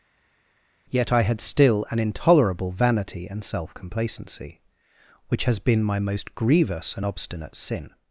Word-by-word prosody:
Yet 125 -1 0
I 120 -1 +5
had 110 +1 -1
still 115 -8 +4
an 115 - -1
intolerable 105 - +3
vanity 100 -4 -1
and 105 +1 -7
self 85 -5 -2
complacency, 110 +5 -5 0.7
which - - -1
has 120 -4 +2
been 110 +1 +1
my 100 -1 -1
most 100 0 -4
grievous 110 - +1
and 100 - -5
obstinate 90 -5 -4
sin. - - 0
105 Hz, 140 wpm, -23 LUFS, 95-120 Hz, 0.7 s, I